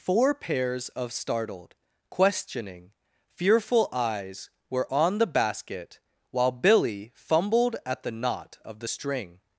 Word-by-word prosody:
Four 240 +10 +4
pairs 125 - -2
of 120 -2 -6
startled, 110 -8 -4 0.3
questioning, 115 - 0 0.4
fearful 220 +4 +3
eyes 105 -6 -3 0.2
were 130 0 -2
on 165 +9 +2
the 230 - +4
basket 100 - -2 0.3
while 125 0 +2
Billy 120 - +3
fumbled 225 +9 +2
at 130 0 -4
the - - -5
knot 115 +2 -4
of 110 -1 -12
the 115 - -5
string. 115 -13 -4
125 Hz, 125 wpm, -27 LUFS, -, 0.4 s, Four